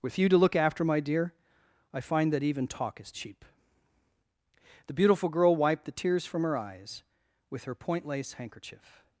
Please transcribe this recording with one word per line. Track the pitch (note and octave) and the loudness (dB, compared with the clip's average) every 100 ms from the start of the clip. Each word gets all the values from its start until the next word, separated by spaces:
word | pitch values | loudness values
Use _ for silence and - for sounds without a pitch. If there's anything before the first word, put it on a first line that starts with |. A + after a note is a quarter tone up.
With | C3 - | -6 0
you | F#3+ | 4
to | F#3 | 6
look | F#3 | 6
after, | E3 D#3 - | 4 2 2
my | E3 D3+ | 0 0
dear, | D3 D#3+ E3+ _ _ _ _ _ _ | 0 -2 -2 _ _ _ _ _ _
I | C#3 | -12
find | - D#3+ D#3+ | -2 0 2
that | D3 | 0
even | C#3+ C#3 B2+ | -2 -2 -6
talk | - A2+ - | -6 -8 -8
is | G#2 | -18
cheap." | - G#2+ G2 - _ _ _ _ _ _ _ _ _ _ _ _ - - | -16 -16 -18 -20 _ _ _ _ _ _ _ _ _ _ _ _ -20 -10
The | |
beautiful | C#3 G3+ G3 F3 | 2 4 4 0
girl | D#3 F3 | 4 4
wiped | E3 D3 D#3 | 6 2 0
the | - | -6
tears | - F3+ F3 | -4 -2 -2
from | - E3 | -2 -4
her | E3 C#3 | -2 -2
eyes | G#2 F#2+ G2 - _ _ _ _ _ | -6 -12 -16 -20 _ _ _ _ _
with | C3 | -12
her | - | -10
point | B2 - E3+ | -10 -4 -4
lace | D3 C#3 C3 | -4 -8 -8
handkerchief. | - A#2+ A2+ - - _ - _ _ | -12 -14 -14 -20 -20 _ -20 _ _